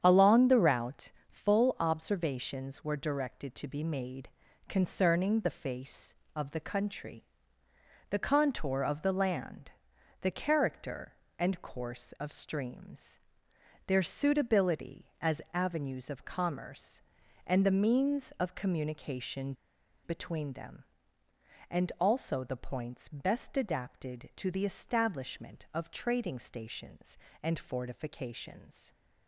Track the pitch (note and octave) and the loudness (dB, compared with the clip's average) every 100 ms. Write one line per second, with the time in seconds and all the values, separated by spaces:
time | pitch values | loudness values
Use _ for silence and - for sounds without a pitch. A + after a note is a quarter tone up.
0 | F#3 F#3 G3 A#3 B3+ B3+ E3 B2 A#2+ - | 8 10 10 8 8 8 6 4 -2 -8
1 | - - _ - - G#3 B3+ - E3 D#3+ | -16 -18 _ -4 2 4 4 2 0 0
2 | - G3 D#3+ B2+ - C3 C3+ - D3+ D3 | 0 0 0 -2 -4 -6 -6 -8 -4 -2
3 | D3+ C#3+ B2+ - C#3 - C#3 C#3+ D#3+ C#3+ | -2 -2 -4 -6 -10 -8 -6 -4 -2 -2
4 | B2+ C3 - _ _ _ - F#3+ F3+ - | -4 -8 -14 _ _ _ -2 0 0 4
5 | F3+ E3+ F#3+ A3 F3 - C#3 B2+ C3 - | 4 6 2 2 0 -2 -6 -6 -8 -12
6 | - - _ D#3 C#3+ D#3+ - G3 G3+ - | -12 -16 _ -6 -4 -6 -4 -2 -2 -4
7 | - A3+ _ _ _ _ _ _ _ - | -12 -14 _ _ _ _ _ _ _ -20
8 | _ G#3 - C#4+ D4 - C#3+ C3+ C3+ D3 | _ -4 4 4 4 2 0 0 0 0
9 | F#3+ F#3 F#3+ D#3 - - - - _ _ | 0 2 2 0 -4 -12 -16 -20 _ _
10 | _ _ F#3+ - - D#4 G3 - - D#2+ | _ _ -2 -2 2 4 4 0 -10 -8
11 | - _ _ - F3+ F3+ - - A#2+ A#2+ | -10 _ _ -2 0 0 -6 -6 -6 -6
12 | - - D3 - - D3+ B2+ - - C#3+ | -12 -8 -8 -8 -6 -4 -4 -8 -16 -16
13 | - - _ _ _ _ _ - - F#3+ | -18 -20 _ _ _ _ _ -18 2 2
14 | F3 - C#4+ D4 A#3+ G#3 F#3 E3 - - | 2 2 4 4 4 4 4 0 -4 -14
15 | - _ D#3+ D3+ - F3 F#3 E3+ C#3 C3 | -20 _ -2 -2 -2 -2 0 -2 -4 -6
16 | B2+ C3+ - - F3 C#3+ - - - - | -8 -10 -8 -2 -2 -2 -10 -14 -16 -18
17 | _ _ _ - - F#3 G3 F#3+ G#3 B3 | _ _ _ -20 2 4 6 4 4 4
18 | C#4 C#4+ - - F#3 - G3 E3+ D3+ D#3 | 4 0 -4 -4 -4 -2 -2 0 -2 -4
19 | - B2+ - - C3+ C3 _ _ _ _ | -6 -6 -6 -6 -6 -6 _ _ _ _
20 | - - - D#3+ D3 B2 - - - _ | -8 -8 -4 -4 -4 -6 -12 -14 -20 _
21 | _ _ _ _ _ - - F3 F3+ - | _ _ _ _ _ -20 -4 0 0 2
22 | F#3+ B3+ - C3 B2+ B2+ - C3 A#2+ B2 | 2 2 0 -4 -2 -4 -4 -4 -6 -8
23 | - C#3+ F3+ A#3 - C#4 A3+ C#3+ B2 _ | -12 -4 0 0 -2 -4 0 -2 -4 _
24 | C3 B2 - - F#3+ F3+ G3 - - A#3 | -10 -10 -12 -6 -4 0 -2 -4 -2 0
25 | A3+ D#3 B2+ - A#2 A#2+ - D#3+ E3 - | 0 -2 -8 -10 -14 -16 -6 -6 -6 -6
26 | A#3+ B3 G3+ B2+ - A#2+ A2 - - - | -2 0 -2 -6 -8 -10 -10 -10 -12 -18
27 | - - - - D#3+ E3 - B2+ B2 - | -20 -20 -20 -6 -2 -2 -2 -4 -4 -6
28 | D3+ - B2 A2+ - - - - - _ | -8 -6 -8 -8 -12 -14 -16 -16 -16 _
29 | _ _ | _ _